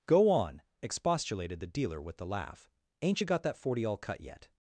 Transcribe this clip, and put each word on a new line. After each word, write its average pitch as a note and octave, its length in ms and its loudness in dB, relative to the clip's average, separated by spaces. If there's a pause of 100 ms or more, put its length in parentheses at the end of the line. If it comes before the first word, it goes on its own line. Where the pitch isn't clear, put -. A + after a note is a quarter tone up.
"Go G3+ 220 8
on!" F2 320 2 (200)
expostulated G2+ 760 -2
the F2+ 80 -8
dealer E2+ 340 -4
with E2 160 -10
the F2+ 100 -8
laugh, F#2 420 -8 (320)
"ain't G3 200 0
you G#3+ 60 -2
got F3 180 0
that D#3 140 -4
forty A#2+ 280 -2
all G#2+ 120 -2
cut - 240 -8
yet?" - 280 -16 (220)